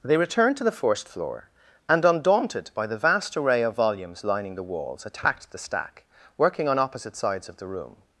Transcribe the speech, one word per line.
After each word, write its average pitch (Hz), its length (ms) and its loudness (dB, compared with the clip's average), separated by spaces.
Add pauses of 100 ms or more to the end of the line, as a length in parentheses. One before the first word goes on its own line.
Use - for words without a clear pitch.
They 147 140 4
returned 226 400 2
to 262 60 -8
the 226 80 2
first 113 360 0
floor 65 420 -8 (380)
and 160 160 4
undaunted 175 720 2
by 110 140 -4
the 110 100 -4
vast 175 400 0
array 131 240 2
of 113 140 0
volumes 98 480 0
lining 101 320 -2
the 92 80 -8
walls, 78 420 -8
attacked - 460 -4
the - 60 -14
stack, - 460 -8 (340)
working 160 300 0
on 135 120 2
opposite 131 360 -4
sides 98 340 -4
of 87 80 -20
the 95 100 -12
room. 87 300 -10 (220)